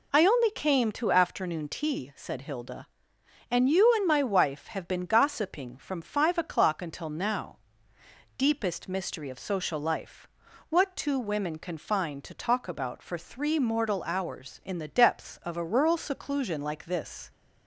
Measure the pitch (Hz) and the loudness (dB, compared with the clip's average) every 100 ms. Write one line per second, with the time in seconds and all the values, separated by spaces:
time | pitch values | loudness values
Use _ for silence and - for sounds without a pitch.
0 | _ 294 349 480 453 - 302 269 226 - | _ 4 6 6 4 2 2 2 2 0
1 | 214 156 180 - 180 165 147 - 311 214 | 2 4 4 0 -4 -4 -4 -4 -2 -2
2 | 131 - - 135 143 127 123 123 131 _ | -6 -12 -8 -6 -6 -8 -6 -10 -12 _
3 | _ _ _ - _ 247 254 330 453 440 | _ _ _ -20 _ 2 4 6 6 6
4 | 381 294 262 196 147 143 - 196 170 180 | 2 2 4 4 2 0 -8 -10 -4 -4
5 | 180 220 285 - 202 - 123 127 - 175 | 2 4 4 0 -6 -6 -10 -12 -8 -8
6 | - 285 320 339 320 - 170 156 170 - | -4 0 0 0 -2 2 2 2 -10 -6
7 | 160 151 202 190 92 - _ _ _ _ | -6 -4 -2 -4 -6 -16 _ _ _ _
8 | - - _ - 277 - 190 - - 190 | -20 -20 _ 0 0 2 -2 -4 -6 -6
9 | 180 - 143 127 - 196 - 156 156 151 | -4 -8 -8 -8 -4 -2 -2 -2 -2 -2
10 | - - - _ _ - _ 339 381 - | -6 -20 -20 _ _ -20 _ 2 2 -2
11 | 294 269 208 208 185 156 - 160 - 208 | -2 -2 0 -2 -2 -6 -8 -10 -2 -2
12 | 165 143 - - - 247 - 147 127 - | -2 -6 -12 -8 0 0 0 -6 -6 -6
13 | - 165 - 247 294 311 233 226 220 196 | -8 -10 -8 -6 -2 0 0 0 0 -2
14 | 156 185 170 123 131 - - 175 151 - | -2 -4 -4 -8 -14 -16 -8 -6 -2 4
15 | 220 - - - 175 165 165 226 320 330 | 4 4 -16 -10 -6 -4 0 2 2 0
16 | - 269 - 285 226 151 143 151 - 175 | -2 -8 -4 -4 -2 -2 -4 -6 -4 -4
17 | - - - _ _ _ | -4 -14 -18 _ _ _